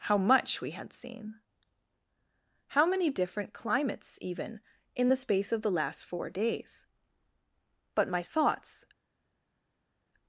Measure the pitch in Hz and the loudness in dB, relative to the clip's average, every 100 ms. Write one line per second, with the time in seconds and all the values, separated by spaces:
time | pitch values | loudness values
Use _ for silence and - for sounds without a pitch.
0 | - 208 190 262 - - - 175 - - | 2 2 6 4 4 -2 -2 -6 -10 -8
1 | - - 214 214 _ _ _ _ _ _ | -8 -10 -12 -14 _ _ _ _ _ _
2 | _ _ _ _ _ _ _ 277 339 381 | _ _ _ _ _ _ _ 4 4 4
3 | 339 262 180 - 202 - 226 240 294 - | 2 2 -2 -2 -6 -8 -2 0 0 -4
4 | - - 185 180 - - _ _ _ - | -10 -8 -6 -4 -6 -10 _ _ _ 0
5 | 247 262 - 196 196 220 214 175 143 - | 2 2 4 0 2 0 2 0 -2 -4
6 | - 175 156 185 226 170 - - - _ | -8 -6 -4 -2 -2 -2 -6 -10 -12 _
7 | _ _ _ _ _ _ _ _ _ - | _ _ _ _ _ _ _ _ _ 0
8 | 170 175 175 311 269 - - - - _ | 2 0 -2 2 2 0 -6 -10 -12 _
9 | _ _ _ _ _ _ _ _ _ _ | _ _ _ _ _ _ _ _ _ _
10 | _ _ | _ _